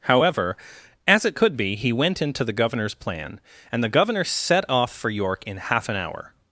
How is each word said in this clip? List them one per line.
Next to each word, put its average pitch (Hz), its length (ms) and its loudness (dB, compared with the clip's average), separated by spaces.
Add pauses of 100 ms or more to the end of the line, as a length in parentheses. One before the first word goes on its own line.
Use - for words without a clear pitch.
However, 127 560 2 (500)
as 202 180 4
it 202 100 0
could 202 220 2
be, 101 180 -2
he 117 160 -2
went 147 300 0
into 147 220 -4
the 113 100 -2
Governor's 110 400 0
plan, 85 460 -10 (320)
and 117 100 0
the 117 60 0
Governor 185 360 2
set - 460 0
off 123 220 2
for - 180 -6
York 98 360 -2
in 98 120 -10
half - 300 -2
an 110 80 -4
hour. - 380 -8 (180)